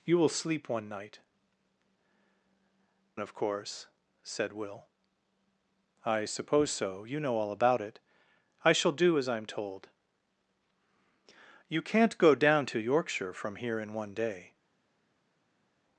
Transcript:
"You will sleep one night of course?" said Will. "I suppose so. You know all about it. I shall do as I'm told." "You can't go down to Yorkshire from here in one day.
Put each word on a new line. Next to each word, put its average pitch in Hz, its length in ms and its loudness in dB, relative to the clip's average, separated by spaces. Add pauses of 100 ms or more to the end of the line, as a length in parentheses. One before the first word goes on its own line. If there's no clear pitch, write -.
"You 165 140 4
will 160 120 6
sleep 160 380 -4
one 110 220 -4
night 104 300 -12 (2000)
of 101 140 -8
course?" 104 520 -4 (360)
said 104 300 -6
Will. 104 320 -12 (1200)
"I 110 220 -2
suppose 147 440 0
so. 98 340 -6
You 127 140 -8
know 135 180 -2
all 107 140 -2
about 120 300 4
it. 104 180 -10 (640)
I 165 80 6
shall 165 200 2
do 165 260 4
as 131 100 -2
I'm 110 180 -4
told." 98 420 -10 (1800)
"You 156 120 -2
can't 220 380 4
go 156 160 8
down 147 320 4
to 117 120 -4
Yorkshire 113 540 -2
from 101 240 -8
here 113 240 -4
in 107 140 -8
one 107 180 -6
day. 98 400 -6 (1500)